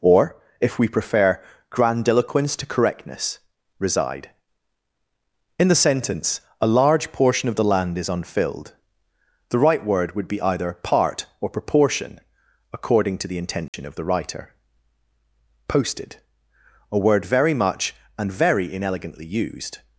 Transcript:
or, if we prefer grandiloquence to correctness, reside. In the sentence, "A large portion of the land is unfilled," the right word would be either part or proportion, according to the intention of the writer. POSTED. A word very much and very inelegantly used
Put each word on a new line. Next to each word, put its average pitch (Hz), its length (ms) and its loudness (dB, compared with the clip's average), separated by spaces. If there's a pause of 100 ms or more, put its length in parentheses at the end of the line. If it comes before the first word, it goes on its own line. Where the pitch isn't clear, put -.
or, 90 340 6 (240)
if - 200 0
we 117 80 4
prefer 101 540 2 (280)
grandiloquence 120 840 0
to - 100 -10
correctness, - 760 -4 (400)
reside. 71 520 -4 (1300)
In 180 80 4
the 180 140 4
sentence, 131 600 -2 (200)
"A 113 40 2
large 139 460 2
portion 127 380 2
of 104 60 -4
the 110 80 2
land 92 340 0
is 90 120 -4
unfilled," 87 640 -4 (760)
the 127 80 0
right 147 260 4
word 95 320 0
would 95 120 -4
be 104 140 -4
either 90 320 -2
part - 520 0 (140)
or 101 100 -4
proportion, - 720 0 (520)
according 101 460 0
to - 100 -8
the 90 100 -4
intention 82 480 -8
of 71 100 -12
the 80 80 -8
writer. 87 500 -4 (1120)
POSTED. - 480 -2 (760)
A 104 60 -2
word 101 280 2
very 139 280 2
much 101 400 -2 (240)
and 101 140 -4
very 101 420 0
inelegantly 87 520 -6
used 82 540 -6 (200)